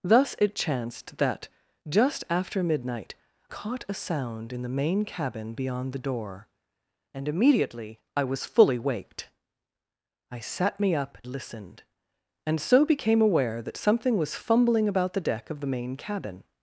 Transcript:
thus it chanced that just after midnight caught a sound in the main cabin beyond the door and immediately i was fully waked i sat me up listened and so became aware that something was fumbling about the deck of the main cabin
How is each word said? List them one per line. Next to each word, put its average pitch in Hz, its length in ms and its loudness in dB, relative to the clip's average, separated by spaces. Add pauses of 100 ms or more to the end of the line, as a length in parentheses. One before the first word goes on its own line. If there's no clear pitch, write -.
thus 240 360 6
it 202 160 2
chanced 123 600 -4
that 131 300 0 (400)
just 214 420 2
after 185 340 0
midnight 127 500 -2 (320)
caught - 420 -8
a 202 60 -4
sound 117 580 -4
in 123 100 -4
the 123 140 -2
main 170 280 2
cabin 113 500 -6
beyond 127 400 -4
the 135 120 -6
door 107 420 -4 (640)
and 139 140 -6
immediately 147 720 2 (160)
i 143 80 2
was 131 220 -2
fully 135 320 0
waked 117 500 -6 (1040)
i 120 100 -10
sat - 400 -4
me 196 140 2
up 139 320 -4
listened 113 580 -10 (600)
and 156 140 0
so 269 240 6
became 226 380 4
aware 131 400 2
that 113 160 -8
something 233 400 2
was - 180 -2
fumbling 226 520 4
about 185 260 0
the 175 120 -2
deck 113 240 -2
of 151 100 -6
the 139 120 -2
main 123 240 -2
cabin 120 480 -6 (180)